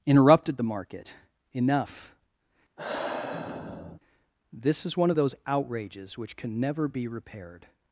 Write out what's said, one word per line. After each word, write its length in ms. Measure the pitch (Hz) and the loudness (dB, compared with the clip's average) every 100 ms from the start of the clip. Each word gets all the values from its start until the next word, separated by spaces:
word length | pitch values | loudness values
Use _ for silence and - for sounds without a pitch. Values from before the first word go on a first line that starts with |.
interrupted 520 | - 143 135 160 - 135 | 8 8 10 8 6 -4
the 60 | |
market; 500 | 113 104 90 92 - - _ _ _ | -4 -4 -8 -14 -16 -20 _ _ _
"enough! 600 | 127 127 143 117 - - _ _ _ _ _ _ - - - - - - - - - - - 85 - _ _ _ _ _ | 0 2 2 0 -10 -20 _ _ _ _ _ _ -14 -8 -6 -6 -6 -8 -8 -10 -10 -12 -14 -14 -18 _ _ _ _ _
This 320 | - 127 156 | -4 -2 -2
is 100 | 180 | -4
one 160 | 180 175 | 0 2
of 60 | 160 | 4
those 200 | 139 - - | 0 -2 -4
outrages 720 | 143 127 120 101 98 95 - | -2 -2 -8 -10 -14 -14 -12
which 180 | 110 - | -12 -8
can 240 | 120 110 | -6 -2
never 280 | 131 151 151 | -2 -2 -4
be 200 | 131 120 | -4 -6
repaired. 600 | 117 - 107 87 87 - _ _ | -8 -12 -16 -16 -18 -20 _ _